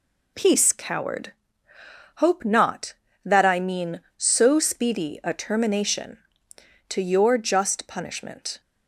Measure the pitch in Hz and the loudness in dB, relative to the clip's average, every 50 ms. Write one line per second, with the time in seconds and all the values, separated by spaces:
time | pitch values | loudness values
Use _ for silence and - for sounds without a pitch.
0 | _ _ _ _ _ _ _ - - 392 302 - - - - - - - 170 156 | _ _ _ _ _ _ _ 2 4 4 4 4 2 0 0 -4 -8 -6 -6 -4
1 | 139 - - - - - _ _ _ _ _ _ _ _ _ - - - - - | -4 -6 -6 -8 -10 -14 _ _ _ _ _ _ _ _ _ -20 -20 -20 -20 -20
2 | - _ _ - 302 339 349 349 - 214 208 233 185 131 - - - - - _ | -20 _ _ 0 2 2 2 0 -2 0 4 4 4 2 0 -8 -14 -16 -16 _
3 | _ _ _ _ _ 185 202 196 190 190 180 180 185 185 185 180 175 170 170 190 | _ _ _ _ _ 2 4 4 6 4 2 2 -2 -4 -4 -4 -4 -6 -8 -10
4 | _ _ _ _ - - - - 226 254 294 311 302 - - _ 240 240 226 208 | _ _ _ _ -2 0 2 4 4 4 4 4 0 -2 -4 _ -2 -2 -2 -2
5 | 165 147 - - - 175 160 - - - 214 220 233 233 202 208 208 - - - | -4 -6 -8 -8 -6 -6 -6 -6 -6 -4 -2 0 0 0 0 -2 -2 -2 -4 -6
6 | - - - _ _ _ _ _ _ _ - - _ _ _ _ _ _ - 190 | -8 -14 -18 _ _ _ _ _ _ _ -20 -20 _ _ _ _ _ _ -6 -4
7 | 190 180 185 190 208 233 254 233 226 - 196 190 202 202 - - - - - 185 | -2 0 2 4 4 4 2 0 0 0 0 0 0 0 -4 -6 -8 -12 -12 -10
8 | 170 - - - - - - - _ - - - _ _ _ _ _ | -10 -10 -12 -12 -12 -14 -16 -12 _ -12 -12 -12 _ _ _ _ _